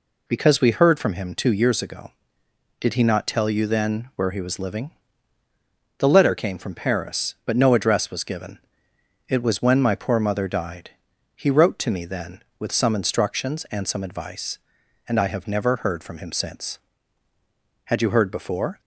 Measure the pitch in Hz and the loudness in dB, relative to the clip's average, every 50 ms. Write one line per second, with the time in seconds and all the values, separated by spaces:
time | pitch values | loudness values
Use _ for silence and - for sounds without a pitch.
0 | _ _ _ _ _ _ 117 - - 156 143 - 127 120 110 - 170 170 156 - | _ _ _ _ _ _ -6 2 4 4 4 6 4 2 4 6 4 4 4 2
1 | - 113 90 90 95 90 87 - - 127 110 98 117 127 110 - 104 87 - 87 | 0 -4 -4 -4 -6 -8 -8 0 0 0 2 4 2 2 2 0 -4 -8 -10 -14
2 | 92 - _ _ _ _ _ _ _ _ _ _ _ _ _ _ - 120 - 127 | -16 -18 _ _ _ _ _ _ _ _ _ _ _ _ _ _ -2 -2 2 2
3 | 120 117 110 107 - - - 117 107 110 107 107 110 104 110 110 107 107 107 107 | 2 4 2 2 0 -2 -2 0 0 0 0 0 0 0 0 0 0 0 -2 -4
4 | 117 131 _ - 95 95 92 101 90 90 - - 95 92 95 107 127 165 _ _ | -6 -10 _ -4 -2 -2 -2 -4 -6 -6 -6 -6 -6 -6 -6 -6 -8 -8 _ _
5 | _ _ _ _ _ _ _ _ _ _ _ _ _ _ _ _ _ _ _ _ | _ _ _ _ _ _ _ _ _ _ _ _ _ _ _ _ _ _ _ _
6 | - 139 151 190 175 113 92 - - 104 92 90 - 104 85 - - 135 117 95 | 2 6 6 8 6 6 2 0 -4 -6 -6 -6 -8 -10 -12 -6 -2 -2 -2 -2
7 | 85 90 - - - - - _ _ - 110 123 135 131 123 113 - 113 107 98 | -4 -6 -8 -8 -8 -8 -12 _ _ -2 2 4 6 6 6 4 4 4 2 2
8 | - - 92 85 - - 95 87 92 92 98 - _ _ _ _ _ _ _ _ | 0 -4 -8 -10 -8 -8 -8 -8 -8 -14 -16 -18 _ _ _ _ _ _ _ _
9 | _ _ _ _ _ _ 135 127 120 117 104 - - 123 131 139 135 117 101 - | _ _ _ _ _ _ -2 2 2 0 0 2 4 4 4 4 4 2 0 0
10 | - - 123 113 107 104 101 101 98 92 101 90 85 85 87 90 - - _ _ | 0 0 0 2 2 0 0 0 -2 -2 -2 -4 -4 -4 -10 -14 -16 -20 _ _
11 | _ _ _ _ _ _ _ - - 147 135 147 165 185 196 - - 127 101 90 | _ _ _ _ _ _ _ -2 -2 2 4 6 4 4 2 -2 -2 -2 -2 -2
12 | 87 87 95 90 85 85 90 - _ _ _ _ 107 104 - - - 117 110 101 | -4 -6 -6 -6 -6 -8 -12 -16 _ _ _ _ -8 -6 -2 0 0 0 0 0
13 | 95 - - - 104 104 - - - 131 147 160 - - 117 104 95 - - 98 | -2 -2 0 0 0 0 -2 -6 -6 -6 -6 -8 -8 -8 -6 -6 -6 -4 -6 -6
14 | 98 92 98 - 82 90 92 - - - - _ _ _ _ _ _ _ _ _ | -6 -6 -8 -10 -10 -10 -12 -12 -12 -12 -12 _ _ _ _ _ _ _ _ _
15 | _ - 117 110 98 95 95 98 - 110 101 104 101 123 127 123 - 104 87 80 | _ -2 0 0 0 0 -2 -6 -6 -4 -4 0 0 0 -2 0 -2 -2 -2 -2
16 | - - 85 80 92 85 - - - 82 82 - - - - _ _ _ _ _ | -8 -12 -12 -10 -10 -8 -8 -8 -8 -8 -10 -12 -12 -12 -12 _ _ _ _ _
17 | _ _ _ _ _ _ _ _ _ _ _ _ _ _ _ _ _ - 123 107 | _ _ _ _ _ _ _ _ _ _ _ _ _ _ _ _ _ -2 0 2
18 | 117 101 101 117 104 95 92 87 - - 92 90 104 156 196 _ _ | 2 2 4 4 2 2 -2 -10 -6 -6 -4 -4 -4 -6 -6 _ _